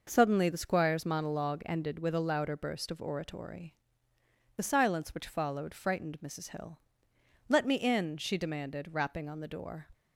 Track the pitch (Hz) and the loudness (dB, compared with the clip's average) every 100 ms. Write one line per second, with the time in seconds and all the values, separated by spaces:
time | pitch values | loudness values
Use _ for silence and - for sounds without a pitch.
0 | - - 226 208 175 165 - 180 165 160 | 4 6 8 8 4 0 2 4 4 2
1 | 165 156 151 151 147 147 - 165 156 165 | 0 0 0 0 0 -2 -2 -2 -2 -2
2 | 165 165 160 151 151 147 151 156 - 165 | 0 0 0 0 0 -2 -4 -6 -6 -6
3 | - 143 - - - 175 170 _ _ _ | -4 -4 -6 -10 -12 -12 -14 _ _ _
4 | _ _ _ _ _ - - 285 247 165 | _ _ _ _ _ -8 0 4 4 2
5 | 151 156 - - 147 139 151 - 190 185 | -4 -10 -6 -2 -2 -2 -6 -4 -2 -2
6 | 160 156 147 - - - - 165 _ _ | -4 -8 -10 -12 -12 -12 -12 -16 _ _
7 | _ _ _ _ - 285 254 269 247 233 | _ _ _ _ 4 4 6 2 4 2
8 | 165 151 - 185 165 151 139 143 160 160 | 0 -4 -2 0 0 -4 -6 -8 -4 -2
9 | 143 170 147 156 156 156 - 160 156 - | -2 -2 -8 -8 -8 -8 -8 -10 -14 -20
10 | _ | _